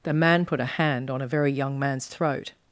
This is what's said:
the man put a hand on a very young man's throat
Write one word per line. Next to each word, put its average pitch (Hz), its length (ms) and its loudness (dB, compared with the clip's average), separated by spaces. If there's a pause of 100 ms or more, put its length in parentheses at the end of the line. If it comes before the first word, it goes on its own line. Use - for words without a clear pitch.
the 156 100 -2
man 165 320 4
put 160 160 -2
a 123 60 0
hand 135 460 0
on 131 120 -4
a 127 60 -6
very 143 240 2
young 139 280 -2
man's 139 260 -2
throat - 460 -4 (200)